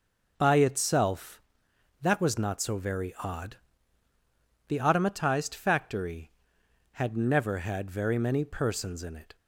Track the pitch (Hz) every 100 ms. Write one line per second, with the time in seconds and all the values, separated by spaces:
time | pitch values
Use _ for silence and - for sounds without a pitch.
0 | _ _ _ _ 139 147 139 131 - 147
1 | 98 95 - - _ _ _ _ _ _
2 | 156 202 165 113 104 95 - 101 98 95
3 | 92 - 98 85 82 - _ _ _ _
4 | _ _ _ _ _ _ _ 143 139 175
5 | 190 196 147 135 151 - 202 160 - 104
6 | 90 82 80 _ _ _ _ _ _ -
7 | 123 113 117 147 110 95 92 98 98 98
8 | 107 117 120 135 147 - 120 - 95 87
9 | 87 78 - -